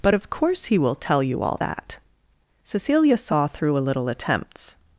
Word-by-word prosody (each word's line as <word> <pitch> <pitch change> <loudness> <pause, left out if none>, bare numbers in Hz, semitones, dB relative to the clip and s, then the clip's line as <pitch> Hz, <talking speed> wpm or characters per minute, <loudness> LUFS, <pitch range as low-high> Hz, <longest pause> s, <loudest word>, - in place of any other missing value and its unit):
"But 200 +1 +5
of 205 -1 0
course 355 +3 0
he 210 -5 +3
will 125 -6 +1
tell 140 -2 0
you 130 -1 -3
all - - -2
that." - - -6 0.6
Cecilia 285 +5 +3
saw 145 -8 +1
through 150 -1 -1
a - - +2
little 135 -2 -2
attempts. 120 - -4
150 Hz, 180 wpm, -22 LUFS, -, 0.6 s, But